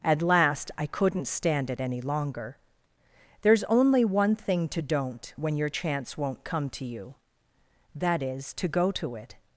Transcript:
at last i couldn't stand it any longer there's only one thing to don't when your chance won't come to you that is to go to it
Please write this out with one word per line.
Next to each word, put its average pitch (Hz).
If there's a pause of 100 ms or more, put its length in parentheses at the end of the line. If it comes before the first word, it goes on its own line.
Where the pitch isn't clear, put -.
at 156
last 170
i 151
couldn't 185
stand 143
it 127
any 127
longer 135 (840)
there's 208
only 262
one 202
thing 175
to 170
don't 131
when 151
your 151
chance 143
won't 135
come 147
to -
you 117 (800)
that 165
is 131
to -
go 175
to 123
it 110 (180)